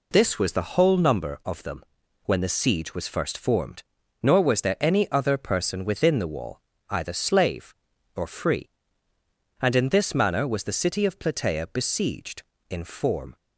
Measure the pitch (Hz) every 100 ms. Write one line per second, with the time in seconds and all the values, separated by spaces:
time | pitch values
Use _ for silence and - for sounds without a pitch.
0 | _ 185 226 - 95 95 85 - 185 185
1 | 160 107 76 71 - 87 - 71 - _
2 | _ _ - 95 90 - - 85 80 90
3 | - - 78 - - 110 64 - _ _
4 | _ _ 123 185 160 110 98 - 151 196
5 | 202 139 135 139 - 92 - 95 95 104
6 | 165 143 85 73 58 - _ _ _ 92
7 | 80 85 - 190 151 64 - _ _ _
8 | _ - 82 - 170 104 - _ _ _
9 | _ _ _ _ _ _ 127 123 131 196
10 | - 135 104 87 135 107 - - 175 208
11 | 202 - 165 - 104 78 82 127 - -
12 | 175 60 - - _ _ _ 87 82 -
13 | 139 85 65 - _